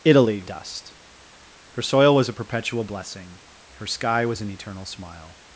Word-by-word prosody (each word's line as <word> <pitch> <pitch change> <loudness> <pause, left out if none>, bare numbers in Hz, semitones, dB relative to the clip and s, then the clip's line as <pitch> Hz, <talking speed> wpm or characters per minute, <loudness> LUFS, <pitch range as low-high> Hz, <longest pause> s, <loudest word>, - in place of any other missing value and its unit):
Italy 125 - +6
dust. - - -11 0.8
Her - - -7
soil 140 +1 +6
was 130 -3 +4
a 120 - -5
perpetual 115 -1 -5
blessing, 95 -2 -12 0.4
her - - -13
sky 115 +1 0
was 115 -2 -3
an 105 - -7
eternal 95 -1 -13
smile. 85 -3 -14
110 Hz, 150 wpm, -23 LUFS, 95-120 Hz, 0.8 s, Italy